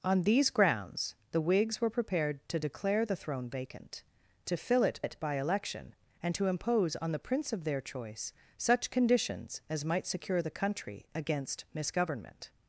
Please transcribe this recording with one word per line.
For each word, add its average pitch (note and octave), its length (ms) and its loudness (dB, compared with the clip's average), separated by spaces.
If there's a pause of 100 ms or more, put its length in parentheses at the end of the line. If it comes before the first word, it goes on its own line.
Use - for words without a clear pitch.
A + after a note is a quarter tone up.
On F#3 200 4
these A#3 260 4
grounds A#2+ 640 2 (160)
the E3 100 2
Whigs G3+ 400 2
were A3+ 80 2
prepared D#3 580 0
to E3+ 100 -2
declare G3 460 0
the G3+ 120 0
throne B2+ 340 -4
vacant, - 520 -8 (440)
to F3+ 100 0
fill B3 280 2
it C#3 180 0
it - 180 -4
by D3 160 -2
election, C#3 600 -2 (280)
and E3+ 120 0
to G3 120 2
impose F#3 500 2
on E3 140 -2
the D3+ 80 0
prince D4 320 -2
of E3+ 140 -4
their C#3+ 160 0
choice A2+ 520 -8 (240)
such - 340 2
conditions A3+ 800 2
as D3 160 -4
might E3 220 0
secure F3+ 340 -2
the D#3+ 100 -4
country G3 540 -6 (100)
against D3 500 -4 (100)
misgovernment. D#3 760 -4 (180)